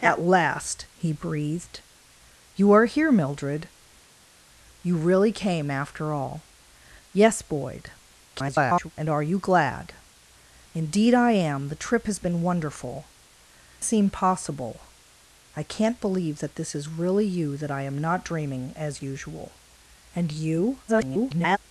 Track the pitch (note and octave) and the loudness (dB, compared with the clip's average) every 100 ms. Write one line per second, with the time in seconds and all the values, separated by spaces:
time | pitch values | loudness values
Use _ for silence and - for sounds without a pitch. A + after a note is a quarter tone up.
0 | E3+ D3+ E3+ F#3 D3+ - - - - - | 4 2 4 4 4 0 -6 -10 -14 -6
1 | E3 D3 E3+ D#3 D3 E3+ - - - - | -4 -4 -4 -4 -4 -6 -8 -20 -20 -20
2 | _ - - - - - G3+ G#3 A#3 D4 | _ -20 -20 -20 -14 2 8 8 6 2
3 | D#4+ A3+ C#3 C#3+ C#3 D3 E3+ - - - | 4 4 4 -4 -4 -6 -8 -20 -20 -20
4 | - _ _ _ - - - - E3+ E3+ | -20 _ _ _ -20 -20 -20 -8 -2 0
5 | E3 F#3+ G#3+ G#3 G3+ E3+ C#3+ C#3 C#3+ - | 4 4 4 0 -2 -2 -2 -4 -6 -6
6 | D3+ D3 C3 D#3 - _ - - - - | -4 -4 -6 -8 -16 _ -20 -20 -20 -20
7 | _ F#3 A3 A3 - D3+ B2+ - - - | _ 4 4 4 -6 -6 -6 -12 -16 -20
8 | _ - _ - C#3 D3 C3 F3 E3 - | _ -20 _ -8 -2 0 2 2 0 -6
9 | D#3 D3+ D3+ F#3+ - F3+ C#3 - - - | -2 -2 0 -2 4 4 4 -4 -14 -20
10 | - _ _ - - - - E3 D#3 G3 | -20 _ _ -20 -20 -20 -10 -6 -2 2
11 | A3+ B3 A#3+ G#3+ D#3+ C#3 C#3+ D3+ - A#3 | 4 6 4 2 0 -2 -6 -8 -2 -2
12 | G#3+ G3 F3+ E3+ F3 F3+ D3+ - B2+ C#3+ | -2 -4 -2 0 0 -2 -4 -8 -12 -12
13 | - _ _ _ - - - - - A3 | -14 _ _ _ -20 -20 -20 -10 -2 2
14 | G3 - F#3 F#3 - C#3 A#2+ - - - | 2 2 0 0 -4 -8 -10 -12 -20 -20
15 | _ _ _ _ _ - D3+ - A3 A#3+ | _ _ _ _ _ -12 -10 -2 0 0
16 | G#3 F#3 E3 D3+ D3 - D#3+ D3+ D3 D#3+ | -2 -2 -2 -4 -8 -8 -8 -8 -8 -4
17 | F3 G3 G#3+ F3+ D3+ C#3+ D3 C#3 C#3 C#3 | 0 0 0 -2 -4 -4 -6 -6 -4 -4
18 | D#3+ F3+ - E3 D3 C3 B2+ - D3+ C3+ | -2 -2 -2 -6 -4 -6 -8 -8 -8 -8
19 | C#3 C3+ - D#3 - - - _ _ - | -10 -10 -12 -12 -14 -18 -20 _ _ -20
20 | - F3 E3+ D3+ D#3+ D#3+ G#3+ C4+ - A3 | -10 -4 -4 -2 -2 0 0 -2 0 0
21 | - G#3+ C4 E3 E4 F#4+ - | 2 -2 -2 0 2 0 0